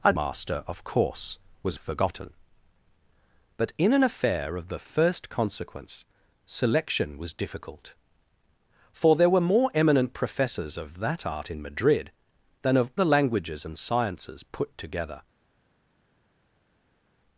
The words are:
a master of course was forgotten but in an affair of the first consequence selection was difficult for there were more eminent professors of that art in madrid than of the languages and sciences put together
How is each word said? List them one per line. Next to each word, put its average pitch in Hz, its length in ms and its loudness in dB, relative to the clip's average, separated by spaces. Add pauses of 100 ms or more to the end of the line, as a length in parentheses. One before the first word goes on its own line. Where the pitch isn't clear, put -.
a 196 100 6
master 71 520 -4
of - 200 -8
course - 520 -2 (240)
was 90 160 -2
forgotten 82 580 -4 (1300)
but - 180 -2
in 190 160 4
an 277 100 6
affair 87 540 0
of 87 120 -8
the 87 100 -6
first - 500 0
consequence - 800 -6 (400)
selection 110 720 0
was 82 160 -8
difficult - 580 -10 (1000)
for - 220 6
there 175 140 6
were 185 120 6
more 202 340 2
eminent 143 400 4
professors 117 640 -2
of 80 220 -10
that 139 260 -4
art 78 240 -6
in 78 100 -6
madrid 85 500 0 (520)
than 131 160 4
of 123 160 2
the 196 120 0
languages 113 600 2
and 80 120 -8
sciences 98 680 -2
put - 340 -8
together 80 440 -8 (2250)